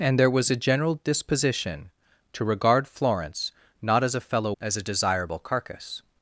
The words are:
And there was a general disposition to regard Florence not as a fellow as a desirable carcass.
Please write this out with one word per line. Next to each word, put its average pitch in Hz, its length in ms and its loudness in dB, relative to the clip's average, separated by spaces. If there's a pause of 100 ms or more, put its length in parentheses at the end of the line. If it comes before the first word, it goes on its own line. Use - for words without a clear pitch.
And 135 160 2
there 131 140 6
was 127 180 2
a 127 60 2
general 143 480 0
disposition 123 880 -2 (420)
to - 100 -6
regard 113 440 2
Florence 95 640 -4 (320)
not 110 200 2
as 123 120 -2
a 123 120 -6
fellow 110 320 0
as 107 160 -4
a 104 60 -6
desirable 92 560 -2
carcass. - 640 -8 (200)